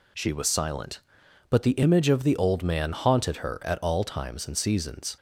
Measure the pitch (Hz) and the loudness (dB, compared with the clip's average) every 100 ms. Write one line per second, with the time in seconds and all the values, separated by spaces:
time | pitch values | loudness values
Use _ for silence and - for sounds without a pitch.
0 | _ - 85 73 71 - 78 69 - - | _ -6 -4 -2 -2 0 -2 -4 -8 -14
1 | _ _ _ _ _ 120 123 127 147 175 | _ _ _ _ _ 2 2 4 4 6
2 | 143 135 139 - 92 92 87 80 78 78 | 4 2 2 2 2 2 0 0 -2 0
3 | 123 127 - - 64 52 - - 85 82 | 2 2 0 -4 -6 -8 -6 -2 0 -2
4 | 107 - 64 62 - 71 107 104 78 - | -2 -6 -8 -8 -8 -4 0 0 -2 -8
5 | - - | -12 -10